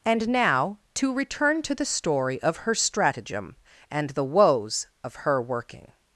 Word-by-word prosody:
And 225 0 +1
now 235 -5 +2 0.2
to 270 -1 0
return 290 +3 +1
to 285 - -3
the 295 - -3
story 135 - -1
of 160 +2 0
her 225 +1 -1
stratagem - - 0 0.3
and 150 -1 -3
the 140 0 -2
woes 135 - +3 0.2
of 125 -2 -11
her 140 -4 0
working. 120 -1 -8
185 Hz, 155 wpm, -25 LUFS, -, 0.3 s, woes